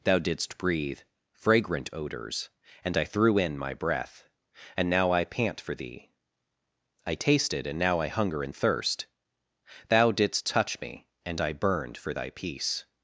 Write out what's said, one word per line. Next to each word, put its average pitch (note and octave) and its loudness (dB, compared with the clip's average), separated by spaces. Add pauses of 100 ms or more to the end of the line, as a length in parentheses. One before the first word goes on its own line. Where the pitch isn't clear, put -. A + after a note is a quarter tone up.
Thou F#2+ 4
didst E2 -4
breathe D#2 -2 (340)
fragrant G#2 0
odors C#2+ -8 (340)
and F#2 0
I D2+ 2
threw G#2+ 4
in E2 0
my C2+ -6
breath; C#2+ -4 (500)
and F2+ 2
now F2+ 4
I F2 4
pant G#2+ -4
for D2 -6
thee. C2 -14 (960)
I E2+ -2
tasted, D#2+ 0
and D2 -4
now F2 2
I D#2 0
hunger D#2+ -2
and C2+ -8
thirst. - -2 (840)
Thou A2+ 6
didst G#2 0
touch - 0
me, - -12 (180)
and E2+ -6
I D#2 -2
burned D2 -2
for - -8
thy C2 -6
peace. - -8 (200)